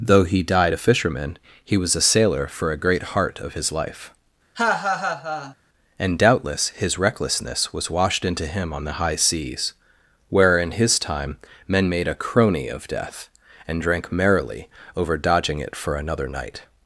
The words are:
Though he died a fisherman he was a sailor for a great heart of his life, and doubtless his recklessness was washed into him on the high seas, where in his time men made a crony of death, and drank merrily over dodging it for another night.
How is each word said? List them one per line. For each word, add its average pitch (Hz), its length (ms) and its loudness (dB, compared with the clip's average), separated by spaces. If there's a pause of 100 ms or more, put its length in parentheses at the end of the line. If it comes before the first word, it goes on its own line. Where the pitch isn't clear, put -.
Though 98 200 8
he 92 180 2
died 87 320 4
a 82 60 -2
fisherman 73 600 0 (280)
he 107 100 0
was 90 180 0
a 80 80 0
sailor 78 460 2
for 82 240 -4
a 76 60 -6
great 90 260 0
heart - 360 -2
of - 120 -10
his - 180 -4
life, - 440 -6 (1800)
and 92 200 -2
doubtless 101 500 2
his - 280 -4
recklessness 107 760 -2
was - 200 -8
washed 92 340 0
into 87 220 -2
him 82 260 -4
on 73 120 -8
the 76 140 -8
high 82 180 -2
seas, 73 580 -2 (560)
where 92 280 6
in 85 120 -2
his 110 280 2
time 73 380 -4 (300)
men 95 200 2
made 87 220 0
a - 60 -2
crony 104 540 2
of - 200 -10
death, - 400 -8 (400)
and 82 140 -2
drank 85 280 -2
merrily 87 580 0 (280)
over 80 220 0
dodging 85 420 2
it - 140 -8
for 76 220 -4
another 73 320 -4
night. 65 360 -10 (240)